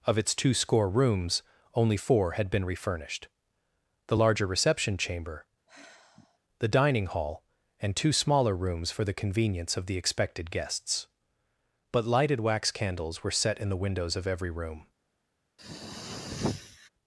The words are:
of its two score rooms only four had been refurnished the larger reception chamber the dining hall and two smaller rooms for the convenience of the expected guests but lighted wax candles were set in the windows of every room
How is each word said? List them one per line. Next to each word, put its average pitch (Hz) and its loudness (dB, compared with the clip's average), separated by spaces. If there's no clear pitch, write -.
of 110 2
its 110 0
two 131 2
score 107 4
rooms 98 2
only 113 6
four 98 4
had 104 -2
been 98 0
refurnished 90 -6
the 113 4
larger 110 4
reception 98 0
chamber 82 -6
the 113 0
dining 131 4
hall 78 -4
and 104 -2
two 156 2
smaller 131 2
rooms 87 -2
for 110 -2
the 98 -2
convenience 98 0
of 95 -6
the 95 -4
expected 90 -4
guests - -6
but 117 0
lighted 127 2
wax 110 0
candles 87 -4
were 98 -2
set - 0
in 104 -4
the 95 0
windows 90 -2
of 92 -4
every 92 -2
room 82 -8